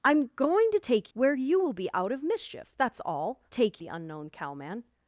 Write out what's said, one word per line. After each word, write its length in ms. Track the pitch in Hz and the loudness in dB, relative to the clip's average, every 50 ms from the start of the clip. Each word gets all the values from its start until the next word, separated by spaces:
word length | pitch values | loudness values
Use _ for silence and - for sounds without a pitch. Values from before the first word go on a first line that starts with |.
| - | 4
"I'm 280 | 269 294 302 277 233 _ | 4 4 4 2 0 _
going 340 | - 269 302 349 415 453 453 | 0 2 4 6 4 4 4
to 80 | 415 403 | 2 0
take 320 | - - 247 214 - - _ | 2 2 2 2 2 -4 _
where 220 | 214 254 269 294 | 2 2 2 2
you 240 | 254 262 269 339 381 | 2 0 2 2 2
will 140 | 381 311 214 | 2 0 -2
be 160 | 175 185 - - | -4 -6 -2 -2
out 180 | 185 185 202 | -2 -2 -2
of 100 | 262 269 285 | -4 -4 -2
mischief, 500 | 330 453 415 - - - - - _ _ | -2 -2 -2 -4 -10 -12 -14 -16 _ _
that's 220 | - 269 247 - - | -2 -2 -2 -2 -6
all," 420 | - - 160 143 156 202 262 _ _ _ | -8 -6 -4 -4 -4 -4 -6 _ _ _
take 320 | - 247 240 208 180 - | 0 2 2 2 0 -6
the 100 | 165 - | -12 -10
unknown 420 | - 170 165 160 156 151 151 156 | -10 -10 -8 -10 -10 -10 -12 -14
cowman. 540 | - - 160 143 143 139 139 151 196 240 233 _ _ _ _ | -12 -10 -10 -10 -10 -10 -10 -10 -10 -10 -12 _ _ _ _